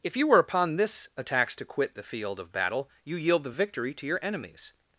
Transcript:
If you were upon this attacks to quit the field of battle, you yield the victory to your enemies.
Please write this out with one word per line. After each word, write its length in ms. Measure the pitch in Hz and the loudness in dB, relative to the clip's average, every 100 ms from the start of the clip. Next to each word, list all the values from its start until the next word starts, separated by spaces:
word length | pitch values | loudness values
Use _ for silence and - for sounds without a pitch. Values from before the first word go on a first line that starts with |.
If 140 | 175 254 | -4 -2
you 80 | |
were 140 | 302 214 | 6 6
upon 380 | - 185 175 160 | 8 2 2 2
this 320 | 214 - - | 0 0 -6
attacks 400 | - 127 131 120 - | -10 -2 0 0 -2
to 80 | |
quit 280 | - - 135 | -6 -2 -2
the 80 | - | -2
field 380 | - 117 104 95 | -10 -6 -4 -6
of 120 | 85 | -6
battle, 380 | 95 92 117 139 _ | -2 0 -2 -6 _
you 140 | - 170 | -8 -2
yield 260 | 160 170 | 2 2
the 80 | 139 | 0
victory 420 | 123 208 - 123 | -2 -2 -2 -6
to 120 | 131 139 | -6 -6
your 140 | 180 | -4
enemies. 500 | 202 196 110 - - _ _ | -4 -6 -10 -14 -18 _ _